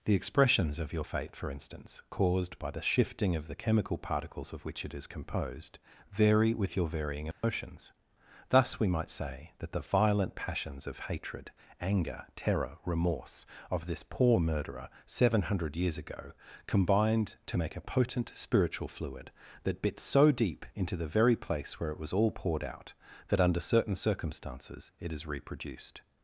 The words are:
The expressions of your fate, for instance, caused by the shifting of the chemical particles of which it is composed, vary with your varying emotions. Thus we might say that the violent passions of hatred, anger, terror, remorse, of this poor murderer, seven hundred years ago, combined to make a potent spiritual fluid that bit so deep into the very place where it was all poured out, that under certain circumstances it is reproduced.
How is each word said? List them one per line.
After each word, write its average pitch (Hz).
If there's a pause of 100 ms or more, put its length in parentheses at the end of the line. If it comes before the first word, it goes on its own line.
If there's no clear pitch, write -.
The 104
expressions 92
of 78
your 80
fate, 73
for 78
instance, -
caused 90
by 73
the 78
shifting -
of 78
the 76
chemical 107
particles 73
of 73
which 78
it 71
is 71
composed, 73 (340)
vary 107
with 98
your 87
varying 76
emotions. - (580)
Thus 131
we 107
might 85
say 69
that -
the 76
violent 101
passions 73
of 65
hatred, - (300)
anger, 90 (100)
terror, 73
remorse, 85 (260)
of 82
this -
poor 123
murderer, 73 (160)
seven 113
hundred 82
years 82
ago, - (340)
combined 104 (120)
to 95
make 82
a 90
potent -
spiritual -
fluid 65 (320)
that 92
bit 101
so 147
deep 117
into 92
the 82
very 110
place -
where 78
it 78
was 76
all 104
poured 78
out, - (340)
that 92
under 87
certain 110
circumstances 71
it 85
is 73
reproduced. 71 (240)